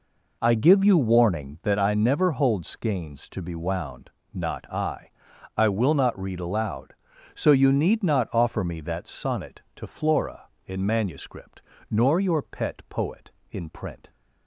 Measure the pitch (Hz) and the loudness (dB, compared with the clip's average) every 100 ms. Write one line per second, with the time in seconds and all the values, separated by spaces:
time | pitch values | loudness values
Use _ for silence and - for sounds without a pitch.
0 | _ _ _ _ 120 117 135 196 196 180 | _ _ _ _ 0 4 6 6 6 4
1 | 110 117 113 82 69 76 107 104 101 104 | 4 4 4 2 -6 -6 -2 0 2 2
2 | 113 147 180 127 135 101 82 - 110 95 | 2 2 0 0 0 0 -4 -6 -4 -4
3 | 80 71 - - 87 82 85 95 73 65 | -6 -12 -10 -8 -6 -4 -2 -2 -4 -10
4 | - _ _ 92 82 71 - 98 92 71 | -20 _ _ -6 -4 -6 -6 -4 -4 -6
5 | - _ _ - - - 110 98 127 151 | -16 _ _ -20 -10 0 0 2 0 2
6 | 127 98 95 87 87 104 107 69 69 - | 0 -2 -6 -4 -4 -2 -4 -6 -12 -20
7 | _ - - - 156 139 135 139 165 220 | _ -20 -20 0 4 6 6 4 2 2
8 | 175 143 113 117 120 - 87 82 78 82 | 2 0 0 0 0 0 -2 -4 -6 -6
9 | - - 139 120 73 - _ - 110 - | -8 -8 -4 -4 -6 -14 _ -14 -14 -4
10 | 156 151 73 64 - _ - 92 98 113 | 0 0 -2 -8 -20 _ -8 -4 0 0
11 | 101 73 - - - - _ - - 110 | -2 -6 -14 -14 -16 -20 _ -20 -4 2
12 | 123 170 196 160 - - 107 - - - | 2 2 0 -2 -4 -6 -6 -6 -8 -4
13 | 90 - - _ _ 101 82 - 87 64 | -4 -6 -20 _ _ -8 -8 -8 -10 -10
14 | - _ _ _ | -20 _ _ _